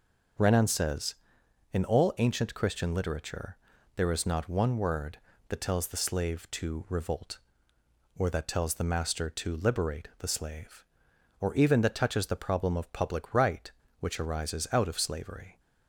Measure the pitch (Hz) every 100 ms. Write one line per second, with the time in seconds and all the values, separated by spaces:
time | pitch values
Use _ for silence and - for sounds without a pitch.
0 | _ _ _ - 104 117 110 - 80 76
1 | - - _ _ _ _ _ 95 90 117
2 | 175 - 120 - 117 - 101 - 87 85
3 | 87 78 - - - - _ _ _ -
4 | 87 82 - 82 80 90 120 117 95 80
5 | 76 - _ _ _ - - 92 - -
6 | - 92 87 82 - - 82 80 - 87
7 | 80 78 - - _ _ _ _ _ _
8 | _ - 92 82 - 90 82 - 85 85
9 | 82 - 82 - - 80 101 120 80 73
10 | - _ - - 78 78 - - _ _
11 | _ _ _ _ 98 - 143 131 110 -
12 | - 107 95 90 - 92 92 85 - -
13 | 87 85 - 117 127 82 - _ _ _
14 | 87 - 80 80 76 82 - 123 92 -
15 | - 80 90 92 92 _ _ _